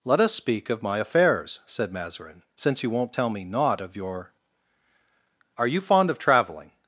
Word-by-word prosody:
"Let - - +3
us 220 0 +5
speak 120 - -3
of 115 -2 -2
my 100 0 -3
affairs," 170 +11 +2
said - - -4
Mazarin, 90 - -11
"since 145 -2 -1
you 125 - -2
won't 120 +2 -2
tell 125 -2 -1
me 100 -3 -6
naught 115 +7 0
of 95 +1 -12
your. 95 -2 -9 1.2
Are 120 - +1
you 180 +9 0
fond 190 -1 +4
of 155 - -2
traveling?" - - +3
120 Hz, 185 wpm, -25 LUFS, 100-155 Hz, 1.2 s, us